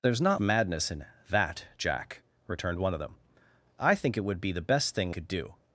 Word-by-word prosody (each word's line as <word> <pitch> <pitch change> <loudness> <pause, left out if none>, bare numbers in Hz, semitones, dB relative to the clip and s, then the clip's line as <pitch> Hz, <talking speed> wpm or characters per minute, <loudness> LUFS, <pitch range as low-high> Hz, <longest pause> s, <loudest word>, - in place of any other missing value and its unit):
"There's 125 -1 +3
not 195 +2 +4
madness 95 -6 +3
in 75 -4 -8 0.3
that, - - +1
Jack," - - -3 0.3
returned 90 0 -3
one 95 -1 +1
of 80 - -4
them; 75 - -8 0.6
"I 200 - +6
think 140 - -1
it 105 - 0
would 100 -3 -2
be 100 - -1
the 90 -1 -3
best 135 - +2
thing 95 -5 0
could 85 -2 -8
do. 90 -2 -5
95 Hz, 210 wpm, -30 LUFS, 85-115 Hz, 0.6 s, I